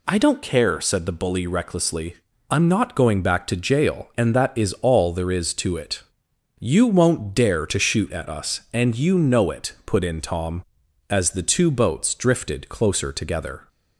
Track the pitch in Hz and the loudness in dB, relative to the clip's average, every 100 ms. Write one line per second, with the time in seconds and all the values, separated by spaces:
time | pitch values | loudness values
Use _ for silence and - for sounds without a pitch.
0 | - 202 294 277 - 127 110 76 - 95 | -2 2 2 2 0 2 2 0 -2 -2
1 | 85 85 92 92 90 87 - 90 - 82 | -4 -4 -4 -2 -2 -4 -4 -6 -4 -4
2 | 82 - _ _ _ 139 170 190 240 - | -8 -12 _ _ _ 2 2 2 0 2
3 | 123 101 90 90 - 92 - 139 123 65 | 4 4 0 -2 -2 -6 0 0 0 -2
4 | - - 117 120 139 - 101 - 123 120 | -10 -2 0 2 0 0 -2 0 2 4
5 | 87 87 90 92 85 - 98 82 73 - | 2 -2 -2 -2 -4 -4 -4 -6 -8 -12
6 | _ _ _ _ _ _ 107 170 247 185 | _ _ _ _ _ _ 0 4 6 6
7 | 170 160 104 98 113 82 76 101 - 113 | 4 4 -2 2 2 2 -2 -2 0 0
8 | - 90 76 78 - - _ 117 123 113 | -2 -6 -8 -10 -8 -10 _ 0 0 2
9 | 160 185 147 120 87 - - - - 104 | 2 2 4 4 2 -2 -10 -14 -2 0
10 | 87 80 - 85 82 85 - _ _ _ | 0 -4 -6 -6 -4 -6 -10 _ _ _
11 | _ 101 87 95 85 - 170 123 104 - | _ 0 0 -2 -2 2 2 2 0 0
12 | - - 123 120 - 67 - - 107 - | -6 -2 0 0 -2 -8 -8 0 0 0
13 | 69 - 82 82 69 67 _ _ _ | -6 -8 -6 -6 -6 -14 _ _ _